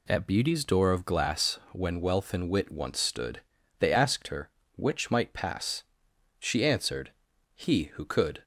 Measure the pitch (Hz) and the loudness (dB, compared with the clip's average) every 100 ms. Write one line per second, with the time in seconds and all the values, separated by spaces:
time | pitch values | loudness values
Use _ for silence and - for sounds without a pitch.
0 | - 104 - 98 135 165 139 92 92 90 | 0 -2 2 2 2 0 2 4 4 2
1 | - 85 73 78 - - - - 90 85 | 0 0 0 0 -4 -4 -12 -6 -4 -2
2 | 90 95 - 92 87 98 - 73 67 - | 0 0 0 -4 0 0 -2 -6 -6 -2
3 | - - 60 - _ _ _ _ 85 95 | -2 -2 -6 -8 _ _ _ _ 2 4
4 | 139 - - 71 71 _ _ - 120 - | 4 0 -6 -10 -10 _ _ -2 -2 -2
5 | - 120 - - - - - - _ _ | 0 0 0 -4 -6 -4 -6 -8 _ _
6 | _ _ _ _ - 120 143 127 - - | _ _ _ _ -2 2 2 2 -2 -6
7 | - _ _ _ _ _ - 120 73 - | -10 _ _ _ _ _ 2 2 2 -10
8 | 73 - 80 - | -2 0 0 -2